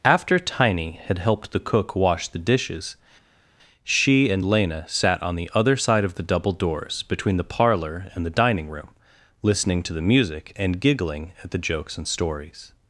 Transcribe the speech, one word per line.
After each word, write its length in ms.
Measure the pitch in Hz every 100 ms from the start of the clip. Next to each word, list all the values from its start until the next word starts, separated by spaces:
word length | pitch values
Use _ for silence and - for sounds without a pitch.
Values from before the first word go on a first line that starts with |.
After 340 | 139 170 - 180
Tiny 600 | 180 - 120 90 80 78
had 160 | - 92
helped 320 | 113 104 -
the 80 | 95
cook 360 | - 113 95
wash 320 | 95 92 82 -
the 120 | 87
dishes, 560 | 87 123 - 82 - - _ _ _ _ _ _ _ _
she 440 | - - - 135 131
and 160 | 95
Lena 440 | 92 107 92 80 78
sat 340 | - 98 87
on 120 | 87
the 160 | 87 87
other 240 | 107 113 135
side 260 | - 107
of 120 | 101
the 80 | 90
double 300 | 85 90 101
doors 500 | 87 87 76 - -
between 340 | - 95 107 90
the 80 |
parlor 680 | 87 - 120 101 78 85 92
and 100 | 92
the 60 | 85
dining 400 | 80 120 98 76
room, 180 | 76 - _ _ _ _ _
listening 400 | 104 101 95 90
to 100 | 85
the 100 | 82
music 520 | 87 131 98 78 - -
and 240 | 98 90
giggling 520 | 139 143 87 76 80 -
at 60 | -
the 80 | 95
jokes 400 | - 78 78 -
and 100 | 78
stories. 640 | - 85 73 73 - - _